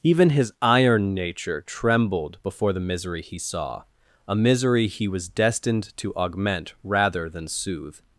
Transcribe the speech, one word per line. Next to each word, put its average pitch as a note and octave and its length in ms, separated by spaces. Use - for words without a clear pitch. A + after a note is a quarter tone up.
Even E3+ 280
his C3+ 200
iron A#2+ 520
nature F2 480
trembled A2 800
before G2+ 300
the F#2 80
misery F2+ 420
he - 160
saw D2 460
a G2+ 60
misery A#2+ 500
he G2+ 220
was F#2 200
destined A2 680
to - 180
augment F#2 600
rather F#2+ 440
than D#2+ 200
soothe. D2+ 520